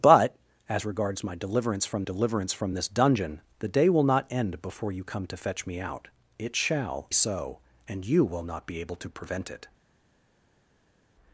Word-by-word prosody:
But, - - +10 0.3
as - - -2
regards 100 -2 -2
my 90 - -5
deliverance 105 +2 0
from 105 -4 -3
deliverance 100 0 0
from 100 -3 -3
this 90 -1 -1
dungeon, 105 - +3 0.2
the 110 - -4
day 150 +6 +6
will 160 -5 +6
not 135 0 +4
end 110 -8 -3
before 100 +2 -6
you 95 0 -7
come 95 0 -6
to 95 - -9
fetch 95 +1 -5
me 90 -1 -7
out. 95 -1 -8 0.3
It - - -7
shall - - 0
so, - - +3 0.3
and 95 -1 -8
you 165 +9 +5
will 85 -6 -4
not 85 -1 -8
be 85 -2 -7
able 85 +1 -8
to - - -10
prevent - - -7
it." - - -13
100 Hz, 180 wpm, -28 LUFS, 90-115 Hz, 0.3 s, But